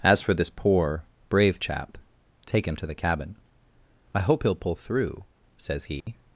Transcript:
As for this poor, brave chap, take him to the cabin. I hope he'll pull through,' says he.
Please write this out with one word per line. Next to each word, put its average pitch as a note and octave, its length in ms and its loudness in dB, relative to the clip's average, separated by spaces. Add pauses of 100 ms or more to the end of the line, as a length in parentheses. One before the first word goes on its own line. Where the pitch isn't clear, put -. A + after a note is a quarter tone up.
As G2 180 6
for G2+ 120 0
this E2 160 0
poor, E2 540 0 (260)
brave G2+ 300 4
chap, C#2+ 380 -8 (480)
take - 220 0
him D#2+ 100 -4
to D#2+ 100 -8
the D#2 80 -8
cabin. E2+ 400 -4 (800)
I G2+ 40 2
hope C#3 240 0
he'll F#2+ 120 0
pull E2+ 200 -4
through,' - 500 -6 (320)
says - 280 -6
he. D2+ 300 -10 (200)